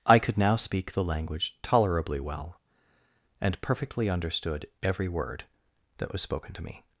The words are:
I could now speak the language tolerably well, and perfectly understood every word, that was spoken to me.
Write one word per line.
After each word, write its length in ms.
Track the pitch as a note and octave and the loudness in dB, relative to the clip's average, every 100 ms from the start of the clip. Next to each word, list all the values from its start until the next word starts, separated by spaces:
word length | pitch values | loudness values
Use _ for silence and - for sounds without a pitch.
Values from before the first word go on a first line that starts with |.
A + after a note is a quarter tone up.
I 120 | - A#2 | 8 6
could 200 | - G#2 | 6 2
now 180 | G2+ | 4
speak 380 | A2+ - F#2+ - | 4 2 0 -2
the 100 | - | -4
language 540 | F2 D#2 D#2+ D2+ - _ | -2 -2 -4 -6 -6 _
tolerably 580 | - A#2+ G#2 E2+ D#2 C#2+ | 2 4 4 2 -2 -4
well, 400 | C#2+ D2 D#2 - _ _ _ _ _ _ _ _ | -6 -8 -12 -16 _ _ _ _ _ _ _ _
and 220 | G2 F2+ | -2 -2
perfectly 480 | - B2+ C#3 - G#2+ | -4 -4 -4 -2 0
understood 560 | F2+ E2+ - E2+ D2+ - _ | 0 -2 -2 -4 -6 -8 _
every 260 | F#2+ F#2+ F#2 | -4 -2 -2
word, 360 | E2+ B1 - - _ _ _ _ - | -2 -4 -8 -16 _ _ _ _ -10
that 120 | - | -6
was 120 | - | -2
spoken 280 | - - - | -2 -2 -6
to 120 | F2+ | -12
me. 200 | E2 - _ _ | -12 -14 _ _